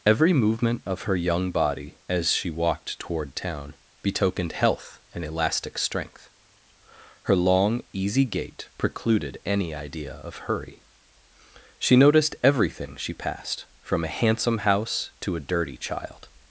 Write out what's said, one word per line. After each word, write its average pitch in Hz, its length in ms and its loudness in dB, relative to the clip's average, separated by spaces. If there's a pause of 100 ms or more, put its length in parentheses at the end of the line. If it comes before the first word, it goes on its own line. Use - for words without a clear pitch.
Every 131 300 6
movement 117 500 2
of 92 200 -4
her 98 120 0
young 87 360 0
body, 73 480 -2 (100)
as 87 240 0
she - 160 -4
walked 82 480 -2
toward 78 380 -6
town, 71 400 -6 (260)
betokened 95 500 0
health - 480 0 (140)
and 85 100 -6
elastic 80 540 -4
strength. - 500 -6 (960)
Her 104 120 4
long, 92 460 4 (120)
easy 101 320 2
gait - 440 -8 (100)
precluded 85 680 0
any 95 300 -2
idea 73 480 -8
of - 260 -10
hurry; - 360 -6 (920)
she - 180 4
noticed 147 480 6
everything 92 540 2
she - 160 -6
passed, - 520 -8 (140)
from 85 240 -2
a 80 140 -6
handsome 113 480 0
house 104 540 0
to - 160 -2
a 78 100 -6
dirty 82 320 -2
child. - 520 -8 (220)